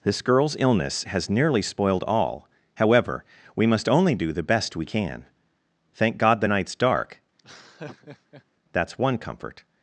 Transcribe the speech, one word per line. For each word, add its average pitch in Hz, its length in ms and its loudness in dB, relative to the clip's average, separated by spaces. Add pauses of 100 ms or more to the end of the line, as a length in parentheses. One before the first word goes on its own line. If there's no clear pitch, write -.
This 101 200 -2
girl's 139 340 2
illness 98 460 0
has 90 260 -4
nearly 123 320 2
spoiled 95 480 0
all; 80 400 -2 (280)
however, 107 500 2 (280)
we 110 120 2
must 113 200 2
only 156 300 4
do 80 160 -4
the 82 100 -4
best 107 340 -2
we 82 100 -4
can. 71 400 -6 (680)
Thank 110 220 0
God 113 240 2
the 104 80 2
night's 101 300 0
dark, 110 440 -2 (1500)
that's - 260 -4
one 127 200 0
comfort." - 480 -12 (180)